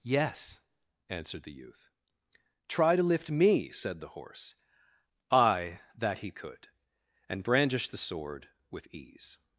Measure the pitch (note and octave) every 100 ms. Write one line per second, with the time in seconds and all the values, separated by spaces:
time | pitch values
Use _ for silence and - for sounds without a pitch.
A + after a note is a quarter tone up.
0 | A#2 C#3 D3 - - - _ _ _ _
1 | _ F2+ D#2 E2 D2+ C2+ B1+ - _ _
2 | _ _ _ _ _ _ - - D#3+ F3
3 | F3 E3 - D3+ F#3+ F3 C#2+ - G2+ E2+
4 | D#2 D2+ C2+ - - - _ _ _ _
5 | _ _ _ C3 A#2 F#2 F2 F2 - -
6 | G#2+ F#2+ G2 - D2 B1+ - _ _ _
7 | _ _ _ F#2+ F#2+ B2+ C#3+ B2+ - G#2
8 | - E2+ D2 C#2+ - _ _ F2 - D#2+
9 | C2 - - - _